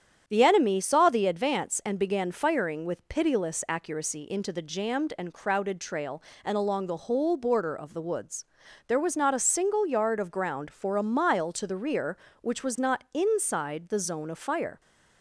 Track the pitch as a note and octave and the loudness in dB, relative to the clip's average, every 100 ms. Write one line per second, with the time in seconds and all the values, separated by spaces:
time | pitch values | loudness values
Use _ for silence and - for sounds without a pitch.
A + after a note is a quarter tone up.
0 | _ _ _ G#3+ C4+ G4+ A#3 F#3+ - D4 | _ _ _ 6 8 8 6 2 2 6
1 | F4 A#3+ F#3+ E3+ C4 A#3 D3 - - G3 | 6 6 2 2 0 0 -2 -4 -4 -2
2 | F#3+ G3 F3+ - D4+ D#4 F3 D#3 E3+ E3+ | 0 0 -2 0 0 2 0 -4 -6 -6
3 | _ D4 D#4+ A#3+ E3 - - E3 - D#3 | _ 0 2 2 0 -4 -4 -4 -4 -6
4 | D3+ D#3 D3 G3 G3 E3+ D#3 E3 G#3+ B3 | -4 -6 -6 -6 -4 -6 -6 -6 -2 -2
5 | D4+ - F3 - G#3 G3 G3+ F#3 - D#3+ | -2 -4 -8 -6 -2 0 0 -6 -6 -6
6 | C#3+ D3 - - - G#3 G#3 G3 F#3 E3 | -6 -8 -14 -10 -2 0 0 0 -2 -6
7 | - A#3+ D#4 E4+ A#3+ A#3 E3 C#3 D3+ E3+ | -2 0 2 0 2 2 0 -6 -8 -8
8 | E3 C#3+ F#2+ - - _ - - - B3 | -4 -4 -6 -14 -14 _ -20 -20 -2 0
9 | E4+ D4+ C#4 C4 - - F#4+ G#4+ G4 A#3 | 0 2 2 2 0 2 2 2 2 2
10 | A3 A3 F3+ F#3 F3+ C#3 D3+ - G3 G3+ | 2 0 -2 -2 -2 -4 -8 -6 -2 0
11 | G#3 B3 F4 G#3+ D#3+ - G3 F#3 C4+ G#3+ | 0 2 2 2 0 -4 -6 -4 -2 -2
12 | C3+ F#3 - _ A#3 B3 C4 A#3 C4 B3+ | -2 -6 -16 _ -4 -2 -4 0 0 0
13 | - D4 G4+ G#4+ - F3+ D3 D3+ F3 G#3 | -2 0 2 2 0 -2 -4 -6 -4 -2
14 | F3 D#3+ D#3 D#3+ - D#4+ - - _ _ | -2 -4 -6 -6 -4 -2 -4 -8 _ _
15 | _ _ | _ _